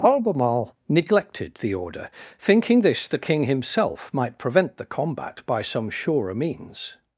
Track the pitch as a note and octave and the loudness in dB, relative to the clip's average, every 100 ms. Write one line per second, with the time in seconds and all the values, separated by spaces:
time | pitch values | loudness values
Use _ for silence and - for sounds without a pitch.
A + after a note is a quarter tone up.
0 | C4+ C#4 A3+ D3 B2 A#2+ A2+ _ - D3+ | 4 4 0 0 2 0 -2 _ 0 0
1 | - G#3 - - E2+ - A2 F#2+ F2 - | 4 0 0 -12 -12 -6 -4 -4 -6 -10
2 | - - - _ - G#3+ - A#3+ G3+ B2 | -16 -18 -20 _ 4 4 6 4 4 0
3 | - D3+ - D3+ C3 C3+ B2 - G#3 - | -2 -6 0 0 2 0 -2 -2 -2 -4
4 | - C3+ A#2+ - C3 D3 E3+ - - - | -6 -4 -4 -4 2 2 2 -6 -10 -4
5 | D#3 C#3 - - - A#2 G#2+ B2+ A2 - | -4 -6 -10 -12 -4 -4 -2 -4 -4 -6
6 | - D3 F#2+ G#2 D#3+ - A#2+ G#2 - - | -2 0 -2 -4 -4 -6 -14 -16 -18 -18
7 | _ | _